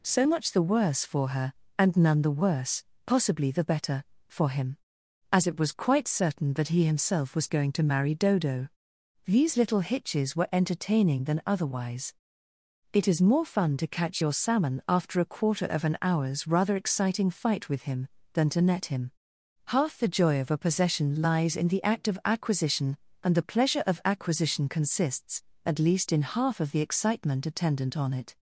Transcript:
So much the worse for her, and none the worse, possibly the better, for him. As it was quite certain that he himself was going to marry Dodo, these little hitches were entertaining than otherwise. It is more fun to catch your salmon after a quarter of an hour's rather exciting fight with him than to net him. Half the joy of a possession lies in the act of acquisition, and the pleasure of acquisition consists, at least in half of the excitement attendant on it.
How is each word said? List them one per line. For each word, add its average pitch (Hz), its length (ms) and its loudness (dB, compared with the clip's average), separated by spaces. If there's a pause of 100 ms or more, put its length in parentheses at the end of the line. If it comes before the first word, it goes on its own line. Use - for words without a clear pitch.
So 262 240 2
much 311 280 0
the 185 80 4
worse 180 420 0
for 135 260 -2
her, 131 240 -4 (240)
and 190 200 4
none 156 240 6
the 147 100 2
worse, 147 540 -2 (200)
possibly 165 460 0
the 160 140 -2
better, 147 400 -2 (240)
for 147 200 0
him. 135 280 -4 (560)
As 185 120 4
it - 140 -2
was 151 140 0
quite 269 340 0
certain 151 460 -2
that 151 160 -2
he 170 160 2
himself 156 500 -2
was 156 120 -2
going 143 260 0
to 160 100 0
marry 143 320 0
Dodo, 156 540 0 (560)
these 254 320 2
little 220 240 2
hitches 156 560 -2
were 170 160 0
entertaining 180 720 0
than 151 200 -2
otherwise. 127 680 -4 (800)
It 202 160 2
is 170 120 2
more 254 240 6
fun 160 320 0
to 156 100 -4
catch 170 360 -4
your 151 120 0
salmon 160 540 -2
after 180 320 0
a 175 60 2
quarter 214 400 -2
of 156 180 -2
an 156 200 0
hour's 147 440 -2
rather 185 300 2
exciting 190 540 0
fight - 360 -4
with 139 160 -4
him 131 240 -4 (260)
than 156 180 2
to 170 100 0
net 180 240 2
him. 127 260 -6 (580)
Half 294 280 0
the 233 100 0
joy 165 320 2
of 131 120 -2
a 151 80 0
possession 156 640 0
lies 160 340 2
in 175 120 0
the 185 140 0
act 220 240 -2
of 190 160 -2
acquisition, 160 760 -2 (240)
and 180 100 2
the 165 80 4
pleasure 254 460 0
of 175 180 -2
acquisition 160 640 0
consists, - 760 -4 (220)
at 156 140 -2
least 170 340 2
in 151 80 2
half 240 400 -2
of 147 100 -2
the 151 100 0
excitement 151 680 -2
attendant 143 500 -2
on 135 160 -2
it. 127 240 -8 (180)